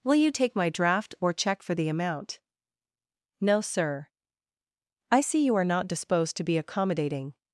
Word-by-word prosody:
Will 275 +3 +4
you 305 0 +5
take 255 -4 0
my 180 -4 +2
draft 175 +5 +1
or 180 -1 +1
check 195 +2 -1
for 175 - -3
the 165 -2 -1
amount?"" 165 0 -4 1.0
No, 205 +1 +4
sir."" 150 -9 -3 1.0
I 245 - +8
see 300 +1 +2
you 245 -5 +3
are 185 - +3
not 180 +1 0
disposed 170 -1 -1
to 180 - -4
be 165 -1 +1
accommodating." 150 -5 -3
180 Hz, 165 wpm, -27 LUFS, 165-210 Hz, 1.0 s, I